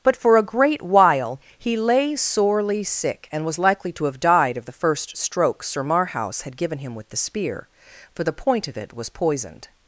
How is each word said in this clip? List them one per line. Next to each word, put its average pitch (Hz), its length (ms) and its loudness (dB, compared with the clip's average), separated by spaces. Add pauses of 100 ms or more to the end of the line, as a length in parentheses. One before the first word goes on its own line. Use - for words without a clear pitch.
But 262 120 4
for 226 220 4
a 220 60 4
great 262 380 0
while 156 580 4 (180)
he 233 200 -2
lay 262 380 2
sorely 208 680 0
sick, - 480 -4
and 156 140 -4
was 160 140 -4
likely 190 340 2
to 156 120 -4
have 135 140 -4
died 156 380 4
of 113 80 -10
the - 60 -14
first - 460 -2
stroke - 460 -2
Sir - 200 -6
Marhaus 139 600 -2
had 127 140 -14
given 160 220 -4
him 131 160 -10
with 110 140 -14
the 110 80 -8
spear, - 520 -6 (440)
for - 100 -6
the 156 100 -2
point 233 340 -2
of 135 100 -10
it 107 160 -10
was 117 160 -10
poisoned. 139 600 -4 (180)